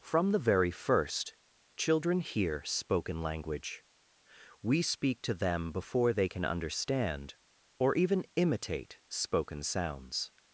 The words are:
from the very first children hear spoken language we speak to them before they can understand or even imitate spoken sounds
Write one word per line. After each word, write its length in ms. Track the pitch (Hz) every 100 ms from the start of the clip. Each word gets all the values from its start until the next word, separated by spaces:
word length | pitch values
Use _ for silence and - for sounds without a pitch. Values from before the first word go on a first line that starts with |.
from 300 | - 160 190
the 80 | 202
very 320 | 117 95 90
first 640 | - - 117 73 - - - _ _ _ -
children 420 | - 160 165 180
hear 440 | - 110 87 76
spoken 560 | - - - 92 - 82
language 640 | 80 78 76 73 - - _ _ _ _ _ - - -
we 200 | 104 151
speak 400 | 170 - 139 120
to 120 | -
them 380 | 92 92 87 85
before 400 | 87 - 127 120
they 160 | 104 95
can 180 | 92
understand 920 | 87 85 80 - - 135 101 71 71 - _ _ _ _
or 160 | 127
even 300 | - 180 190 - -
imitate 640 | 175 123 - 78 58 - _
spoken 540 | - - 87 76 76
sounds 720 | 73 98 85 71 64 - - _ _